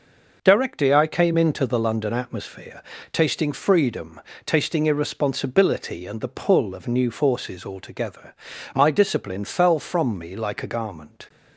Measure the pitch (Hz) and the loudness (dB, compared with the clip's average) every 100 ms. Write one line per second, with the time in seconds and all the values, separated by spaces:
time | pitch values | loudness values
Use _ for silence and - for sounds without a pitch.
0 | _ _ _ _ - 208 262 - 135 143 | _ _ _ _ 4 4 2 0 4 4
1 | 156 - 175 165 165 - 123 117 113 113 | 4 2 2 4 2 2 0 2 0 0
2 | 104 120 123 110 - - - - - - | -2 -2 -4 -8 -8 -14 -16 -18 -18 -18
3 | - - 160 - 147 139 - 185 131 92 | -8 0 0 0 -4 -2 2 4 4 -2
4 | 82 82 - - - 156 - 156 156 147 | -12 -14 -20 -14 0 0 2 0 0 0
5 | 147 - 143 131 131 131 185 120 - 87 | -2 0 -2 0 0 4 4 2 -4 -8
6 | 90 110 120 - - 180 107 92 120 123 | -8 -8 -8 -6 2 2 2 -6 -2 0
7 | 123 - 143 123 - 92 104 95 - 95 | 0 0 0 0 -6 -10 -10 -12 -12 -8
8 | 113 - - _ - - - 127 147 147 | -8 -8 -20 _ -18 -16 -6 2 4 4
9 | 196 139 - 95 101 - 180 160 - 175 | 2 0 -4 -6 -4 2 2 2 0 0
10 | 135 95 85 98 107 104 101 117 110 82 | 0 -2 -8 -6 -4 -4 -6 -6 -6 -10
11 | 76 _ - _ _ | -16 _ -20 _ _